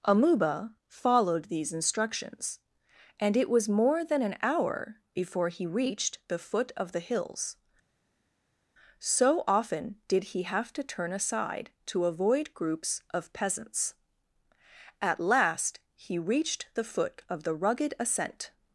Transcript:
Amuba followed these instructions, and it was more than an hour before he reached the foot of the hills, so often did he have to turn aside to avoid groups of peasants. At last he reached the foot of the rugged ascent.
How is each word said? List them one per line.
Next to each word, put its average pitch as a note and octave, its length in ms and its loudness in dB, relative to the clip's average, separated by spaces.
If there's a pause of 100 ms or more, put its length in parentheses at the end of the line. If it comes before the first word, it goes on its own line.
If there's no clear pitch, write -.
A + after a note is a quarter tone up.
Amuba G#3 680 4 (140)
followed F#3+ 580 2
these D#3 280 -4
instructions, - 840 -4 (600)
and G#3 180 2
it B3+ 120 2
was A3 200 4
more B3 340 4
than D4 200 0
an G3+ 180 -2
hour A3 560 -2 (160)
before F3 360 -2
he F3 180 -6
reached A3+ 500 -2 (100)
the E3+ 120 -4
foot B3 360 -2
of F3+ 160 -4
the - 80 -4
hills, - 580 -4 (1400)
so - 480 2
often G3 500 0 (100)
did F#3+ 160 2
he G3 180 -4
have G3 320 -4
to C#4+ 100 -6
turn F3 300 -6
aside - 560 -4 (160)
to F3 200 0
avoid G3 500 2
groups - 480 -2 (100)
of E3+ 180 -4
peasants. - 640 -4 (1040)
At F#3 200 2
last F3 600 2 (140)
he - 240 -6
reached G#3+ 560 -2
the A3+ 100 -2
foot - 440 -4
of D#3 160 -6
the E3 100 0
rugged G3 460 0
ascent. - 520 -4 (220)